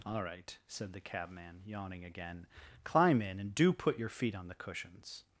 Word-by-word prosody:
"All 110 Hz, 0 st, -3 dB
right," 90 Hz, 0 st, -9 dB
said 105 Hz, -4 st, -8 dB
the 100 Hz, -, -12 dB
cabman, 85 Hz, 0 st, -9 dB
yawning 95 Hz, -4 st, -9 dB
again. 85 Hz, 0 st, -11 dB, 0.4 s
"Climb 160 Hz, -6 st, +7 dB
in, 95 Hz, -2 st, -5 dB
and 100 Hz, 0 st, -6 dB
do 170 Hz, -, +8 dB
put 155 Hz, -7 st, +1 dB
your 110 Hz, -1 st, -3 dB
feet 115 Hz, -1 st, -2 dB
on 90 Hz, -2 st, -10 dB
the 90 Hz, -, -12 dB
cushions." -, -, -10 dB
95 Hz, 190 wpm, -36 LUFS, 90-110 Hz, 0.4 s, do